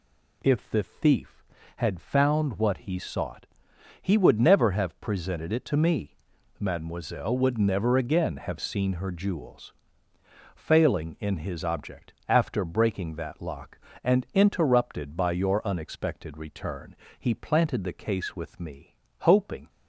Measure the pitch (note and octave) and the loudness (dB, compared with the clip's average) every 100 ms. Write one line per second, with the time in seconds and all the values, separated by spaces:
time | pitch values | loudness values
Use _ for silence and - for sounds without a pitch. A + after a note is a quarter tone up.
0 | _ _ _ _ C3+ B2+ - A2 - _ | _ _ _ _ 2 2 0 -4 -4 _
1 | D3+ A#2 C2 - _ _ - - A2+ F2+ | 2 2 -2 -20 _ _ -20 -2 -2 -2
2 | - C#3 C#3+ D3+ D3+ F#2 G#2+ F#2 - F#2 | -2 2 2 2 -2 0 0 0 -4 -6
3 | - G2+ C2+ A#1 _ _ _ _ - - | -4 -6 -6 -8 _ _ _ _ -20 -10
4 | - G#3 F3+ A2 C3 F#3 A2+ F#2 F2+ _ | 0 4 6 6 4 6 4 2 -4 _
5 | - G2 E2+ E2 E2 A#2 - D3 E3 D3 | -4 -4 -2 -4 -4 -6 -2 0 2 0
6 | C#2+ _ _ _ _ _ G2+ F2 E2 E2+ | -6 _ _ _ _ _ -4 -2 -4 -8
7 | E2 D#2+ E2+ B2+ B2+ A#2 G2+ F#2+ A#2 B2+ | -8 -6 -4 0 0 2 0 2 2 0
8 | A#2+ D#3+ C3+ D2 - - - G#2 G2 F2 | 2 0 0 -4 -8 -8 -6 -2 -2 -2
9 | F#2+ F2 G2 E2 B1 - - _ _ _ | -4 -4 -4 -4 -8 -18 -20 _ _ _
10 | _ _ _ - - _ - D#3+ D#3 F#2 | _ _ _ -20 -20 _ 2 4 6 2
11 | D#2+ - G2+ F2+ E2 E2+ E2+ E2 - C#2+ | -4 -6 -4 -2 -4 -4 -2 -4 -6 -18
12 | - _ - A#2+ - G#2+ F2 F#2+ A2+ G#2 | -20 _ 0 2 2 -4 -2 0 0 0
13 | E2 D#2 D2+ - E2+ C#2+ - - - - | -6 -6 -10 -8 -8 -8 -12 -20 -20 -6
14 | - B2+ - F#3+ G3+ - D3+ B2 - - | 0 0 2 4 4 4 4 4 2 -8
15 | D2 E2 F2 F2+ F#2+ G2+ G#2 F2 D#2+ - | -6 -2 0 2 2 0 0 -4 -6 -6
16 | F2 - D#2+ D2 D#2 - E2 C#2 - - | -6 -6 -12 -10 -12 -8 -8 -8 -12 -20
17 | - - A#2+ A2 - D#3 E3 A2+ F2+ - | -20 -6 -4 -4 0 0 0 -2 -4 -8
18 | - F#2+ - - E2 - E2+ C#2 - _ | -4 -4 -4 -8 -10 -8 -10 -10 -20 _
19 | _ _ - G3+ - D2 - _ | _ _ 2 2 2 -12 -12 _